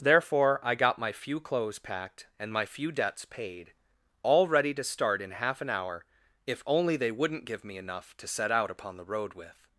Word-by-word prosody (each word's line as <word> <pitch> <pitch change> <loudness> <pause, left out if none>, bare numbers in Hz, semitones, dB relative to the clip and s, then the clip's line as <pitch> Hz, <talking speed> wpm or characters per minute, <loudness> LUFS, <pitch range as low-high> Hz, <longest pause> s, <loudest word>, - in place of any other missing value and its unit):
Therefore 140 -2 +6
I 120 - +3
got 125 +2 +4
my 115 -1 -2
few 145 +3 -5
clothes 115 -10 -3
packed, 95 0 -9
and 105 +1 -7
my 110 0 +1
few 150 +3 -5
debts - - -2
paid, 90 -2 -11 0.5
all 185 +1 +7
ready 145 -2 +4
to - - -5
start 100 -5 +1
in 95 -1 -10
half 125 +8 -2
an - - -6
hour, 90 -2 -3 0.4
if - - -4
only 165 +3 +3
they 120 -5 0
wouldn't 155 +4 -1
give 115 -3 -8
me 100 -2 -11
enough 90 -1 -10
to - - -14
set - - -1
out - - +3
upon 100 -2 -12
the 90 - -14
road 105 +1 -5
with. - - -18
115 Hz, 210 wpm, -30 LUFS, 95-145 Hz, 0.5 s, all